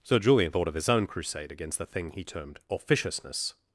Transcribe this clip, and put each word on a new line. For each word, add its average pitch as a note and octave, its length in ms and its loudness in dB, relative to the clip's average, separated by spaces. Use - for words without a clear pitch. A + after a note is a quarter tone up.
Sir B2 160 4
Julian G2+ 320 6
thought E2+ 180 2
of D#2 60 -4
his D#2+ 160 -2
own A2+ 180 4
crusade D2+ 440 -8
against D#2+ 280 -8
the - 80 -6
thing E2+ 260 -6
he F#2 140 -10
termed D2 360 -10
officiousness. - 840 -2